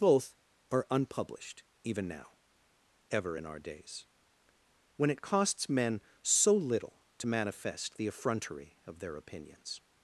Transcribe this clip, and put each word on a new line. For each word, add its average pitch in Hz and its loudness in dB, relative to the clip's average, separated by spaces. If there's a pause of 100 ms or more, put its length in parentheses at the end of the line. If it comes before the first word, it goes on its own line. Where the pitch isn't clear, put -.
Both 151 6 (360)
are 127 2
unpublished - -2 (220)
even 101 -2
now, 80 -10 (840)
ever 90 0
in 80 -8
our 78 -10
days, 76 -14 (920)
when 147 2
it 147 -2
costs - 0
men 117 2 (200)
so - 6
little 135 0 (200)
to - -4
manifest 110 -2
the 110 -4
effrontery 101 -4
of 82 -14
their 85 -8
opinions. - -14 (240)